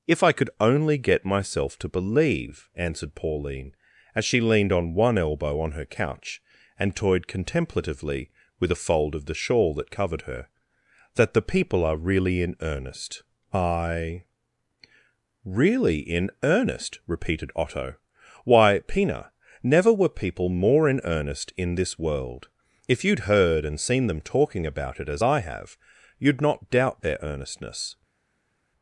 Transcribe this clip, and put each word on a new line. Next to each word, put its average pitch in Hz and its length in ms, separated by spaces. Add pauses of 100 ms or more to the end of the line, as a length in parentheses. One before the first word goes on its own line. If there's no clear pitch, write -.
"If 165 160
I 175 80
could - 180 (100)
only 147 380
get 98 280
myself 95 540
to - 100
believe," 98 840
answered 80 380
Pauline, 71 640 (400)
as 110 100
she 123 160
leaned 107 320
on 85 220
one 113 220
elbow 76 420
on 80 140
her 78 120
couch, - 560 (380)
and 98 160
toyed 92 320
contemplatively 76 1040 (280)
with 85 120
a 73 100
fold 76 320
of 76 120
the 76 100
shawl 101 400
that 71 160
covered 85 320
her, 62 240 (680)
"that 110 200
the 110 60
people 175 420
are 78 140
really 92 440
in 87 200
earnest, 69 600 (320)
I" 85 720 (1200)
"Really 123 540
in 87 320 (100)
earnest!" 165 640
repeated - 500
Otto. 67 420 (460)
"Why, 110 360
Pina, 135 520 (300)
never 180 320
were 190 160
people - 400
more 117 400
in 131 140
earnest 73 540
in 90 180
this 90 240
world. 67 500 (380)
If - 160
you'd 143 260
heard 85 360
and 76 140
seen 127 280
them 80 140
talking 120 440
about 69 340
it 73 100
as 73 140
I 131 200
have, 58 360 (420)
you'd 135 220
not - 300
doubt 123 300
their 76 200
earnestness. 69 760 (840)